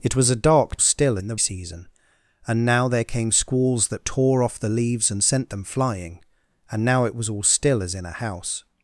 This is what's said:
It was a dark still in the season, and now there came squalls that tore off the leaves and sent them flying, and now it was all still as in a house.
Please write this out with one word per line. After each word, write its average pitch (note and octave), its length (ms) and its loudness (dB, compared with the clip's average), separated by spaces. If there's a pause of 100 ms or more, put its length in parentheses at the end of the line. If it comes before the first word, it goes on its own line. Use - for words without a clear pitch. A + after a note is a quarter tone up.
It - 140 0
was B2+ 160 4
a A#2+ 140 -2
dark D3+ 340 4
still C3+ 400 2
in F#2 100 -6
the A2+ 120 -6
season, F2+ 500 -6 (580)
and A#2 200 2
now B2 220 4
there A#2+ 160 0
came A2+ 280 -2
squalls B2+ 560 2
that - 160 -8
tore C3 400 2
off - 160 -4
the A2 80 -2
leaves A#2 420 0
and G2+ 140 -2
sent C3 240 0
them G2 160 -10
flying, F#2 580 -4 (480)
and A2 140 -2
now B2+ 220 4
it A2 100 -4
was A2 140 -6
all G#2 120 -6
still C3 400 2
as F2+ 120 -6
in F#2+ 100 -8
a E2+ 80 -10
house. G2 520 -8 (200)